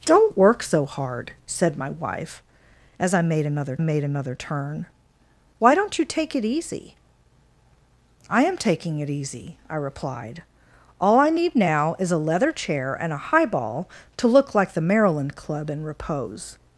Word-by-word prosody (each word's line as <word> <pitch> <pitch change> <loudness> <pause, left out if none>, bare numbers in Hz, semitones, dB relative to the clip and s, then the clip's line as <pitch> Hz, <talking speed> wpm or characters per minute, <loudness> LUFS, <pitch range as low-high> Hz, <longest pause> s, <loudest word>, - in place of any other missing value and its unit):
"Don't 405 +7 +6
work 225 +6 +6
so 155 -5 +1
hard," 130 -3 -8
said - - 0
my - - -6
wife, - - -8 0.6
as 185 +1 0
I 190 - +4
made 160 -2 0
another 145 -3 -4
made 155 -2 0
another 140 -3 -4
turn. 145 +5 -7 0.7
"Why - - +7
don't 400 +1 +1
you 330 - +2
take 310 0 -4
it 260 -6 -1
easy?" 295 +10 -5 1.3
"I - - +4
am 365 +1 -1
taking 165 - -1
it 145 0 -5
easy," 140 +2 -8
I 155 - -6
replied. 130 -5 -8 0.6
"All 210 +7 +6
I 295 +3 +6
need 335 0 0
now 160 - +3
is 185 -1 -2
a 175 - +3
leather 165 - +1
chair 140 - -4
and 165 +3 -4
a 145 - -4
highball 320 - 0 0.3
to 245 - +2
look 275 +3 +5
like 195 -2 +2
the 170 - -2
Maryland 165 -6 +2
Club 150 0 -7
in 150 +1 -7
repose!" 155 -1 -8
165 Hz, 165 wpm, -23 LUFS, 145-235 Hz, 1.3 s, Why